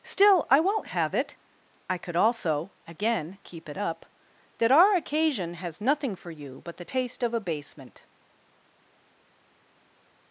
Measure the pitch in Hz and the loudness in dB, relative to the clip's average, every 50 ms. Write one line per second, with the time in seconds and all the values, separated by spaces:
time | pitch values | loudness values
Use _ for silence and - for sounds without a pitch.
0 | - - - - 392 415 392 349 - - 269 302 320 370 427 392 - - 165 185 | -14 -14 2 4 6 6 6 4 4 4 4 4 4 2 0 0 -4 -2 -2 -2
1 | 160 151 165 220 294 - - _ _ _ _ _ _ _ _ _ _ - 185 175 | 0 0 0 -2 -2 -2 -8 _ _ _ _ _ _ _ _ _ _ -6 -6 -4
2 | - 185 156 170 196 226 240 - - 165 151 147 170 196 _ _ _ - 165 - | -4 -2 2 2 2 2 2 0 -2 0 0 0 -2 -6 _ _ _ -16 -8 -4
3 | 208 226 233 180 151 165 196 - _ - - 165 - - 147 185 208 175 165 _ | -2 0 0 0 -4 -6 -10 -14 _ -14 -14 -12 -10 -8 -6 -4 -4 -4 -4 _
4 | - _ _ _ _ _ _ _ _ _ _ _ 226 226 262 302 370 415 415 349 | -12 _ _ _ _ _ _ _ _ _ _ _ 2 4 6 6 6 6 4 0
5 | - - 285 311 320 320 269 220 175 170 175 160 190 170 156 - 208 240 - - | 0 -2 -2 0 0 0 0 -2 -4 -6 -6 -6 -8 -8 -6 -2 0 0 0 0
6 | - 240 196 - - 175 160 151 147 135 127 139 147 170 170 - 175 - - 262 | -2 -6 -6 -6 -8 -12 -10 -8 -10 -10 -10 -10 -10 -12 -10 -10 -12 -4 -2 -2
7 | 254 240 - - 240 233 233 226 196 185 160 147 143 - - - 165 117 _ - | -2 -2 -4 -4 -2 -2 -2 -2 -2 -2 -4 -4 -6 -12 -16 -16 -16 -16 _ -20
8 | - _ _ _ _ _ _ _ _ _ _ _ _ _ _ _ _ _ _ _ | -20 _ _ _ _ _ _ _ _ _ _ _ _ _ _ _ _ _ _ _
9 | _ _ _ _ _ _ _ _ _ _ _ _ _ _ _ _ _ _ _ _ | _ _ _ _ _ _ _ _ _ _ _ _ _ _ _ _ _ _ _ _
10 | _ _ _ _ _ _ | _ _ _ _ _ _